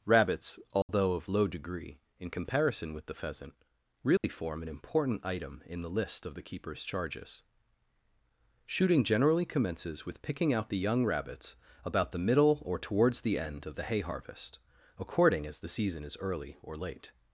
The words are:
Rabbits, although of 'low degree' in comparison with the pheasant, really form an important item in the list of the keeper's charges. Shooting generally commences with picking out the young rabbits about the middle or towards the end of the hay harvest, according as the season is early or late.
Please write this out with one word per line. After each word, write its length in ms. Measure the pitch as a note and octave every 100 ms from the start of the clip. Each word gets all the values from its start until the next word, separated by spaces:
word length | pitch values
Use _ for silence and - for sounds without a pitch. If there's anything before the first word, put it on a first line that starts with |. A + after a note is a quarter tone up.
Rabbits, 540 | G2+ A2+ G2 E2 - - -
although 400 | G2 - G#2 F#2+
of 160 | F2+ F2+
'low 180 | G2+ G2
degree' 520 | E2 D2+ F2 D#2 D2+ _ _
in 140 | F2+
comparison 640 | - E2+ C3+ D#3 - D#2+
with 100 | D2+ -
the 80 |
pheasant, 400 | - D#2+ D2+ C#2 _ _ _ _ _
really 280 | B2 F#3 -
form 320 | - D#2+ D#2
an 60 | D#2+
important 540 | D2 - D#3 C#3 G#2 F#2
item 360 | F#2 C#2+ C#2+ -
in 160 | F2
the 80 | E2+
list 340 | G2 G2+ -
of 100 | F2
the 80 | D#2+
keeper's 420 | - F#2 - D2+
charges. 580 | - F#2+ E2+ - - - _ _ _ _ _ _ _ _ _ _ _ _ -
Shooting 380 | - F#3 E3
generally 400 | A#2 G#2+ C#3+ E3
commences 600 | F3 D3 G2+ E2 E2+ D2+ -
with 160 | -
picking 320 | - D3 E3
out 160 | A2+ G#2+
the 80 | G2+
young 260 | G2 B2
rabbits 520 | A#2 D#2 C2+ B1+ - - _ -
about 280 | F2 F#2+ -
the 60 | F2
middle 420 | F#2+ C3 D3 D3
or 160 | - F2+
towards 440 | - G2+ A#2+ B2
the 160 | A#2 F2
end 280 | D#2 C#2+ D#2
of 100 | C#2+
the 80 |
hay 160 | - A2
harvest, 580 | D#2+ C#2 - - - - _ _ _ -
according 480 | - - F3 D#2+ D2+
as 140 | D2
the 80 | -
season 360 | - G#2 D#2+
is 120 | D2 -
early 340 | F#2+ E2+ C#2+ -
or 160 | D#2 D#2
late. 340 | F2+ - - _ _